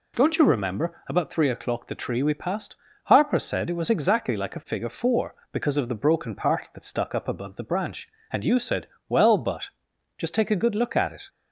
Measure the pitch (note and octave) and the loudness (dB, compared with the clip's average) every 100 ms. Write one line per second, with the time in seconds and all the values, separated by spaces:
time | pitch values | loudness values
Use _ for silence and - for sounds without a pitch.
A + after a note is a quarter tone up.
0 | _ - D4+ - B3+ A2+ F#2+ F#2+ E3 - | _ 2 2 4 4 4 0 -2 -6 -6
1 | - D3+ D3+ - C#3+ A#2+ - A#2+ - G#2+ | -2 -2 -2 0 0 0 -4 -4 -6 -8
2 | - A#2+ C#3+ D3 F3 G#3 - - _ _ | -4 0 0 -2 -4 -6 -8 -12 _ _
3 | - B3+ D4 E3 - F#2+ A2 E3+ D#3+ - | 4 6 6 0 0 -2 -2 -2 0 0
4 | C#3+ G3+ - G#2 G2 D#3+ - G2+ A2+ - | 2 0 0 -2 -4 -6 -6 -4 -4 -2
5 | B3 A3 F2 - _ C3 D3+ C#3 A#2+ A2+ | 0 0 -2 -8 _ -2 0 0 -2 0
6 | D3 D#3+ A#2 G2+ C#3+ E3+ - - - - | 2 2 -2 -2 0 -2 -4 -10 -6 -4
7 | G2 A#2+ - F#2+ G2 - A#2 F#3 D#3 F#2 | -2 -2 -4 -6 -8 -10 -4 -4 -4 -8
8 | - _ _ G#2 A#2+ B3 - F#2 - _ | -14 _ _ -2 0 0 0 -2 -4 _
9 | _ B2 G#3+ G3 G#2+ E2 - _ _ _ | _ 4 4 4 0 -4 -10 _ _ _
10 | _ _ E3 - G#3+ G3 A3+ G#3 A#3 - | _ _ -2 -2 0 0 0 0 -2 0
11 | E2 D2 - _ _ | -2 -6 -18 _ _